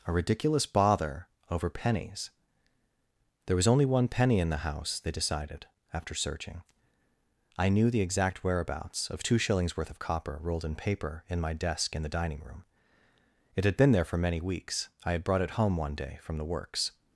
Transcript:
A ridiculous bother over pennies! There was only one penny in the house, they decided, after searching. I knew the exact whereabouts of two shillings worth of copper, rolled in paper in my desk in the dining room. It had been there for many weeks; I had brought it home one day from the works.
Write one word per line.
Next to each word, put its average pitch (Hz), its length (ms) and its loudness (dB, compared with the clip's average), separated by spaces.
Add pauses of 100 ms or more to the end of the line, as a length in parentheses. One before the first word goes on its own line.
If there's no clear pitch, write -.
A 85 40 -2
ridiculous 113 540 2
bother 92 600 2 (240)
over 87 180 0
pennies! - 640 -4 (1120)
There 92 100 2
was 90 120 4
only 135 180 6
one 127 220 4
penny 123 320 4
in 85 100 2
the 78 160 -2
house, 76 340 -6
they 85 120 -4
decided, - 560 -6 (260)
after 80 220 -8
searching. - 480 -6 (920)
I 92 140 2
knew 110 220 6
the 113 100 2
exact 92 420 0
whereabouts 87 680 -2
of - 100 -8
two - 160 2
shillings 92 400 2
worth 80 140 -4
of - 80 -14
copper, 80 420 -4
rolled 82 240 -4
in 80 80 -4
paper 82 540 -4
in 87 120 -2
my 80 140 -2
desk 78 420 -4
in 80 60 -2
the 78 80 -4
dining 85 300 -4
room. - 240 -14 (920)
It 95 80 0
had 101 140 2
been 139 140 8
there 90 140 4
for - 120 -4
many 85 240 0
weeks; - 480 -6 (140)
I 87 80 -2
had 85 120 0
brought 95 180 2
it 87 100 -2
home 101 260 2
one 76 160 -2
day 73 300 -8
from 80 160 -6
the 78 60 -4
works. - 480 -4 (220)